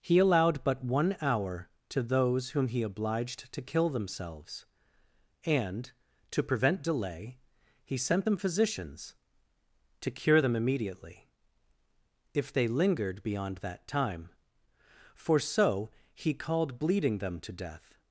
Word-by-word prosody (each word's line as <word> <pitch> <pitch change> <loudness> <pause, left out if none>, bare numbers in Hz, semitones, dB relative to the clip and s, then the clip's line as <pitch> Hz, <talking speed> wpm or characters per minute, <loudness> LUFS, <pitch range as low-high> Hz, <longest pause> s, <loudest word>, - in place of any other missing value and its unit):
He 175 - +5
allowed 165 -5 +6
but 130 -1 0
one 145 +10 +2
hour 95 - -1 0.2
to 135 - 0
those 130 +1 +2
whom 135 -3 0
he 120 +1 -1
obliged 110 +4 -4
to - - -7
kill 165 +6 +1
themselves; 95 - -7 0.8
and, 125 - 0 0.4
to - - +2
prevent 135 +9 +2
delay, 110 - -4 0.5
he 135 - -3
sent 165 +10 +2
them 210 -1 +2
physicians 190 - -1 0.8
"to - - -3
cure 155 +1 +5
them 130 -6 +3
immediately, 115 -5 -3 1.0
if 140 -1 -1
they 125 -5 +2
lingered 115 - +1
beyond 100 -3 -4
that 90 0 -9
time;" 100 - -2 0.9
for 160 -2 +3
so 145 - +2 0.2
he 155 -4 -1
called 160 -6 -2
bleeding 165 - +2
them 95 -4 -5
to - - -10
death. 85 -3 -12
130 Hz, 130 wpm, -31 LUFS, 100-155 Hz, 1.0 s, allowed